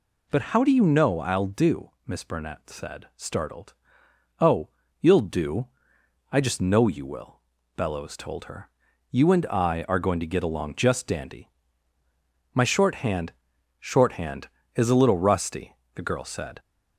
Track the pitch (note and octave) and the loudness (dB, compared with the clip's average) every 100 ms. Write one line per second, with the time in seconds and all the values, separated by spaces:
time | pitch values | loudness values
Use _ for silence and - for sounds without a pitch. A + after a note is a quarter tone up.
0 | _ _ _ C#3+ - A3 C4+ C4 F#3 D3 | _ _ _ -4 0 2 4 4 6 6
1 | C#3+ E2+ D2+ F#2 G2 G2 E3 - - _ | 4 0 -2 -2 -2 0 0 0 -6 _
2 | - F2 - E2 D#2 D2+ - - D#2+ C#2+ | -10 -10 -8 -8 -8 -12 -18 -14 -12 -12
3 | - _ - G2 D2+ - - _ _ _ | -18 _ -8 -6 -6 -10 -20 _ _ _
4 | _ _ _ _ E3 G2+ D#2 _ _ _ | _ _ _ _ 2 2 -2 _ _ _
5 | D3+ F#3+ F#2+ F2+ D2 F#2+ B2+ _ _ _ | 4 4 4 -4 -2 -4 -6 _ _ _
6 | _ _ _ C#3 C3 - F#2 G#2 A#2 C#2+ | _ _ _ -2 -2 -2 2 2 2 -2
7 | C2+ B1+ B1 _ _ _ _ - E2 D2 | -10 -12 -14 _ _ _ _ -6 -6 -6
8 | D2+ - - D#2+ - F2 - _ _ _ | -10 -14 -12 -12 -12 -18 -18 _ _ _
9 | _ B2 D#3+ F#3 - G2+ F2 E2 E2+ F#2 | _ 2 4 4 0 0 0 -2 -2 -2
10 | F2+ F2 E2 F2+ E2+ D#2+ D2+ - B2 B2+ | 0 -2 -2 -4 -4 -6 -8 0 0 0
11 | - E2+ C2+ - - _ _ _ _ _ | -4 -8 -8 -16 -20 _ _ _ _ _
12 | _ _ _ _ _ B2+ B2 - G3 - | _ _ _ _ _ 0 2 4 2 2
13 | A2+ F#2 E2 _ _ _ _ _ - C#3+ | -4 -2 -6 _ _ _ _ _ -2 2
14 | B2 - D#2+ C2+ - _ _ - A#2 B2+ | 2 2 -8 -8 -14 _ _ -2 2 4
15 | C3 F2+ F#2+ F#2+ - - - _ _ - | 4 4 4 4 0 -10 -14 _ _ -12
16 | F2 D#2 - - D#2 - _ _ _ | -6 -6 -8 -10 -12 -14 _ _ _